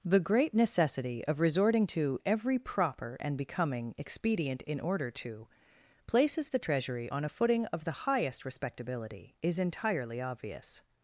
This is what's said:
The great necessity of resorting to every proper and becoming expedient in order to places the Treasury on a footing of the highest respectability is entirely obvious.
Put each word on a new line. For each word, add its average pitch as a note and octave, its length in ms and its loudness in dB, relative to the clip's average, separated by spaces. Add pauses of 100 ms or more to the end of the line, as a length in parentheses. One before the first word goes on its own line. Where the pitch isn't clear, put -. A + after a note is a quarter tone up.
The F#3 160 6
great A3 360 2
necessity C#3+ 720 2
of D3 120 0
resorting G3 480 4
to C#3+ 380 0
every A3 320 0
proper C3+ 640 -2
and C#3+ 180 -2
becoming C3 640 -2
expedient C#3+ 640 -2
in D3 160 -4
order D#3+ 320 -4
to A2+ 360 -10 (600)
places C#4+ 420 4
the - 80 0
Treasury B2+ 540 -2
on C#3+ 140 -2
a D3+ 40 -2
footing A#3 460 2
of E3 100 -6
the E3 80 -2
highest F3 560 -2
respectability A#2 960 -6
is E3+ 160 2
entirely E3 640 0
obvious. A#2 600 -6 (240)